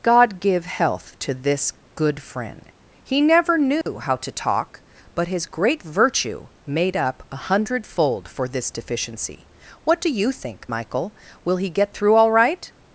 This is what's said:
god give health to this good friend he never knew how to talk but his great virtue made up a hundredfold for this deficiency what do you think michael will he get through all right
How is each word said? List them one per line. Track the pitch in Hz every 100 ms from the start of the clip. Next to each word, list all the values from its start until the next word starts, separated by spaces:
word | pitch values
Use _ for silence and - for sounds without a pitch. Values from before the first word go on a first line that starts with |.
god | 233 240 240 185
give | 196 180
health | 170 - 160 92 - -
to | -
this | 131 139 143 - - _
good | - 151 139
friend | - 127 113 - - _ _ _
he | - 269
never | 302 330 339 330
knew | 269 302 226 120
how | 113
to | 127 -
talk | - 123 104 - - _ - -
but | - 170
his | 185
great | - - 202 311
virtue | 160 156 254 - 113 73 - _
made | - 147 185 175
up | 131 - -
a |
hundredfold | 135 - 196 214 247 208 - 147 107 -
for | - 123
this | 127 -
deficiency | - - 120 - 113 - 76 - - - -
what | - 339
do | 349
you | 226 220
think | 254 123 98 -
michael | 113 117 127 190 - - -
will | 170
he | 180 190
get | 165 202
through | - 208 220
all | 226
right | 220 240 359 - _ _